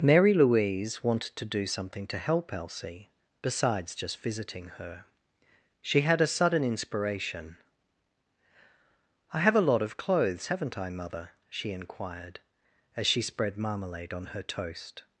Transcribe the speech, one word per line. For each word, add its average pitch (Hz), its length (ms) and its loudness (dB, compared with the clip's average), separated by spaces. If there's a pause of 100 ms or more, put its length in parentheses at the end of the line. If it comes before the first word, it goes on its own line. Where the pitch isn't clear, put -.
Mary 175 300 8
Louise 110 680 4
wanted 117 320 0
to - 100 -6
do 104 220 -2
something 98 400 -6
to 101 100 -6
help 165 340 -2
Elsie, 87 600 -10 (320)
besides 113 500 0
just - 260 -8
visiting 104 600 -6
her. 87 260 -12 (760)
She - 220 4
had 160 200 4
a 156 60 6
sudden 165 360 2
inspiration. 104 960 -4 (1700)
"I 160 100 -2
have 214 140 4
a 190 140 6
lot 113 140 4
of 110 140 -6
clothes, 120 500 0
haven't 170 280 -4
I, 95 140 -4
Mother?" 87 440 -8 (160)
she - 200 -6
inquired 90 720 -10 (580)
as 113 80 -4
she - 160 2
spread 104 380 -2
marmalade 95 540 -6
on 90 200 -8
her 101 80 -8
toast. - 600 -8 (160)